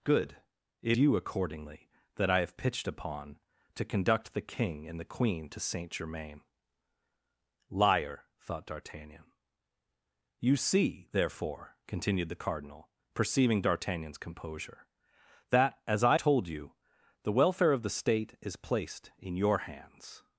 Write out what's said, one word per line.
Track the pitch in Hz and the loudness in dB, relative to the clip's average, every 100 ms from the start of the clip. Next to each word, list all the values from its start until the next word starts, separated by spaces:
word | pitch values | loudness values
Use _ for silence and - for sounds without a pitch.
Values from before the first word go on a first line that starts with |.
"Good; | - 139 69 - _ _ _ _ | 2 2 0 -10 _ _ _ _
it | 117 117 | 0 4
you, | 147 | 6
accordingly, | 104 - 104 87 78 76 73 _ _ _ - | 4 0 -4 -2 -4 -10 -14 _ _ _ -2
that | 95 | 2
I | 92 | 4
have | 87 - | 2 -2
pitched | 131 - - | -2 -2 -6
upon | 78 - 73 71 - _ _ _ | -6 -8 -8 -10 -16 _ _ _
to | - | -8
conduct | - 101 92 113 - | -2 0 2 2 0
the | - | -8
king | - - 104 76 80 | -8 -4 -4 -4 -8
and | 82 | -10
the | |
queen | 82 - 120 85 76 | -10 -2 0 0 -6
to | - | -8
Saint | - 90 87 | -6 -6 -8
Germain." | - 80 80 78 76 _ _ _ _ _ _ _ _ _ _ _ _ _ | -8 -8 -8 -10 -14 _ _ _ _ _ _ _ _ _ _ _ _ _
"Liar!" | 98 101 92 71 71 _ _ | 4 6 4 0 -10 _ _
thought | - 80 - | -8 -8 -6
D'Artagnan. | 78 - 80 76 78 - _ _ _ _ _ _ _ _ _ _ _ | -10 -10 -14 -16 -20 -20 _ _ _ _ _ _ _ _ _ _ _
"You | 120 139 | 2 2
see, | - 196 139 80 - | 4 2 2 -2 -4
therefore," | 101 85 - 80 73 - _ - | 0 0 -2 -6 -6 -14 _ -8
continued | 98 - 95 82 | -4 0 0 -2
the | 85 | -4
cardinal, | - 78 73 76 - _ _ | -4 -4 -8 -18 -20 _ _
perceiving | - 107 - 123 107 | -2 0 4 4 4
D'Artagnan's | 95 87 - 87 78 - | 2 0 -2 -4 -6 -10
composure, | 85 85 82 78 - - _ _ _ _ _ - _ | -12 -10 -10 -10 -12 -16 _ _ _ _ _ -20 _
"that, | 123 135 - - | 4 4 -2 -2
as | 104 | 4
I | 120 151 | 4 6
told | 151 139 87 | 4 2 2
you, | 76 71 _ _ _ _ _ | -8 -10 _ _ _ _ _
the | - | 0
welfare | 104 165 180 170 | 4 4 4 2
of | 135 | 4
the | 110 | 0
state | - - 110 110 - | -2 0 0 -2 -8
is | 101 - | -10 -10
placed | - 117 80 - - _ | -2 -2 -2 -10 -18 _
in | 98 90 | -6 0
your | 104 101 | 2 2
hands." | - 73 71 _ - - _ | -2 -14 -18 _ -20 -20 _